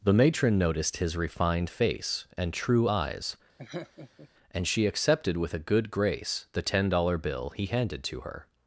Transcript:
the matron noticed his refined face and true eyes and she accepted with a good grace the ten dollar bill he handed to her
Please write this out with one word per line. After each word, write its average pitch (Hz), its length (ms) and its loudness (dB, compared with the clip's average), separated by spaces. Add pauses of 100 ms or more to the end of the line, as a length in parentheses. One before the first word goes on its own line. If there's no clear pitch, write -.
the 98 100 4
matron 120 440 4
noticed 82 400 2
his 85 180 -2
refined 85 540 0
face - 560 -2 (100)
and 87 160 -2
true 117 380 2
eyes 98 480 -2 (1160)
and 92 160 -2
she 110 180 2
accepted 101 520 0
with 85 160 -2
a 78 120 -6
good 107 240 2
grace - 640 -4
the 90 100 -2
ten 98 280 0
dollar 87 280 2
bill 69 340 -4
he 101 160 -4
handed 110 380 -4
to 64 160 -8
her - 260 -12 (200)